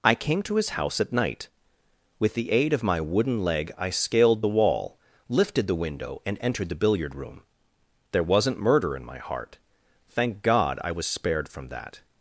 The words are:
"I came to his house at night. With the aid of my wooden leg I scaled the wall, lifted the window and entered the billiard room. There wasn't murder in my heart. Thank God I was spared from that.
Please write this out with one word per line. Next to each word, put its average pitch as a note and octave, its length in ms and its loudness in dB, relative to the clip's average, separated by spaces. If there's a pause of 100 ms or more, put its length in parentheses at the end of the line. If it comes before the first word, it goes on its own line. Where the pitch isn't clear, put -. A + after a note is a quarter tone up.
"I A#2 120 6
came D#3+ 280 -2
to G#3 120 -4
his G#3+ 140 0
house - 300 -4
at G#2 140 -2
night. G#2+ 360 -2 (680)
With G#2+ 140 2
the - 180 -4
aid C#3+ 220 2
of A#2+ 100 -2
my F2+ 160 0
wooden G#2 420 0
leg D#2+ 360 0
I F#2 120 -4
scaled A2+ 540 4
the G#2+ 80 0
wall, E2+ 480 2 (320)
lifted A#2+ 380 2
the F#2+ 80 0
window C#2 500 -6
and G2+ 160 -4
entered A2+ 280 -2
the E2+ 60 -4
billiard E2+ 400 0
room. C#2 280 -12 (680)
There F2+ 120 2
wasn't G2+ 360 2
murder G2+ 360 2
in C2 100 -10
my B1 140 -14
heart. B1 400 -10 (500)
Thank A#2 340 -2
God G2+ 400 2
I E2+ 80 -4
was E2+ 160 -6
spared D#2+ 420 -2
from C2+ 200 -12
that. B1 320 -14 (200)